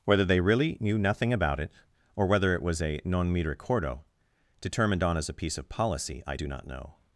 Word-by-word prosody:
Whether 100 -1 +5
they 90 0 +5
really 115 - +3
knew 110 -1 +1
nothing 105 +4 +1
about 75 -11 +1
it, 75 - -5 0.5
or 100 - +2
whether 95 -1 +4
it 85 - -3
was 85 -1 -1
a 75 -2 -2
"Non 90 0 0
mi 90 -1 0
ricordo," 75 -3 -2 0.6
determined 100 -5 0
on 85 -2 +2
as 80 - -3
a - - -8
piece - - -5
of - - -11
policy, - - -3
I - - -5
do - - -5
not 70 -2 -9
know. 65 +1 -13
90 Hz, 220 wpm, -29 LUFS, 80-105 Hz, 0.6 s, Whether